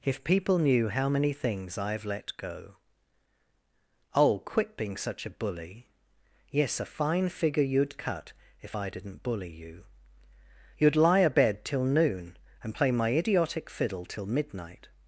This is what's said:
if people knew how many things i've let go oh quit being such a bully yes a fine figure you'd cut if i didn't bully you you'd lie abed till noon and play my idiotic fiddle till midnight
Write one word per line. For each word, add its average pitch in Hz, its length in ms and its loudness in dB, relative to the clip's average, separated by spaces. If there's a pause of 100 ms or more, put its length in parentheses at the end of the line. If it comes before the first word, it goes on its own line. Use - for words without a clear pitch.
if - 200 -2
people 190 340 2
knew 127 320 4
how 135 200 0
many 143 220 2
things 95 460 -4
i've 104 280 -4
let 104 320 -6
go 87 400 -10 (1400)
oh 131 240 6
quit - 360 -2
being 101 220 -4
such - 300 -6
a - 20 -6
bully 92 600 -8 (600)
yes 139 300 -2
a 104 60 -4
fine 175 440 -2
figure 151 340 0
you'd 139 360 0
cut - 340 -6 (280)
if - 140 -10
i 101 160 -4
didn't 92 340 -10
bully 104 280 -4
you 82 340 -14 (920)
you'd 151 200 4
lie 175 240 6
abed 131 440 4
till 131 180 -2
noon 127 540 0 (260)
and 113 120 -8
play 135 180 2
my 117 200 2
idiotic 170 600 0
fiddle 98 340 -2
till 101 220 -8
midnight 98 640 -4 (200)